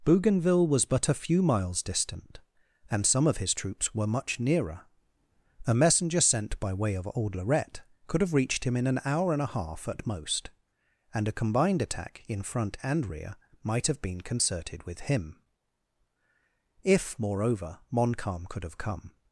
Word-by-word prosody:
Bougainville 180 0 +5
was 140 -7 +4
but 130 +3 +1
a 150 - +4
few 170 +5 +1
miles 95 - +1
distant, 85 -4 -3 0.5
and 100 -1 -1
some 130 +7 +6
of 150 - +2
his 95 -4 +1
troops 95 +2 -3
were 105 -1 -2
much 125 +4 -2
nearer; 125 - -1 0.8
a 115 - +4
messenger 165 +5 +5
sent 115 -9 +4
by 100 -3 -4
way 105 +1 -2
of 95 +1 -7
Old 105 -5 -3
Lorette 125 +12 -1 0.3
could 165 - 0
have 190 -5 +1
reached 135 -2 +2
him 125 -2 0
in 125 +1 0
an 130 0 +1
hour 160 +5 +1
and 145 - 0
a 140 - -3
half 80 -2 -7
at - - -8
most, - - -3 0.6
and 110 -2 -1
a 110 - -5
combined 165 - +2
attack - - -6
in 105 -4 -5
front 105 -1 -4
and 145 +3 -1
rear 80 0 -11 0.3
might 110 +5 0
have 155 -3 -2
been 90 -2 -7
concerted 85 -8 -1
with 85 -1 -11
him. 100 - -3 1.4
If, 190 -3 +3
moreover, 100 -5 -2
Montcalm 115 -7 -1
could 100 - -10
have 85 -2 -11
come - - -8
115 Hz, 170 wpm, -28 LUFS, 95-150 Hz, 1.4 s, some